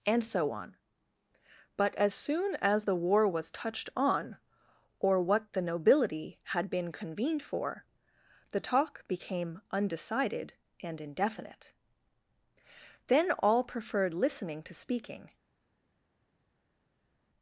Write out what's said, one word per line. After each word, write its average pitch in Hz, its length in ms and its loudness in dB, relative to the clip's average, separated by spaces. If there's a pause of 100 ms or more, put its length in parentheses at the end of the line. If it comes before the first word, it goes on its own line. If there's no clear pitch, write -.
and 226 180 2
so 160 280 0
on; 101 260 -8 (1000)
but 202 180 2
as 202 180 2
soon 349 500 0
as 208 240 2
the 196 140 2
war 190 300 4
was 165 240 0
touched - 460 -8
on, 185 400 0 (640)
or 190 200 4
what 202 340 2
the 185 80 0
nobility 170 840 2
had 160 260 -2
been 175 200 -4
convened 220 520 -4
for, - 420 -6 (680)
the 196 100 0
talk - 460 0
became 175 540 -6 (100)
undecided 208 840 -2 (260)
and 165 200 -8
indefinite. 180 720 -4 (1300)
Then 330 240 4
all 233 320 4
preferred 202 520 -2
listening 170 480 -2
to - 120 -14
speaking. - 560 -6 (2000)